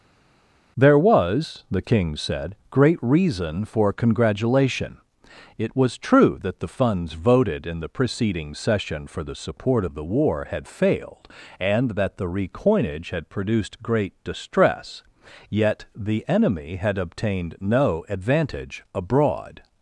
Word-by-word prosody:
There 145 +3 +8
was, 165 -6 +3
the 95 -1 -1
King 85 -11 0
said, 85 +9 -5
great 145 +5 +5
reason 115 - +1
for 105 -2 +1
congratulation. 115 +3 +1 0.6
It 110 +4 -5
was 130 -2 +2
true 265 +2 +5
that 95 -1 -6
the - - -6
funds 95 - -1
voted 85 - +2
in 85 0 -7
the 80 - -8
preceding 100 - -3
session 75 -1 -2
for - - -8
the - - -11
support 125 -6 -2
of 90 - -6
the 75 - -9
war 135 - 0
had - - -7
failed, - - -2 0.3
and 115 +5 +1
that 100 -2 -3
the 95 - -5
recoinage 95 - -1
had 85 -4 -7
produced 110 +2 -3
great 115 -6 -1
distress. - - 0 0.5
Yet 105 +1 0
the 110 -1 -4
enemy 95 - 0
had 100 +1 -2
obtained 95 -2 -5
no 105 - +1
advantage 100 - -2
abroad 130 +10 0
105 Hz, 135 wpm, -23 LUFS, 90-130 Hz, 0.6 s, There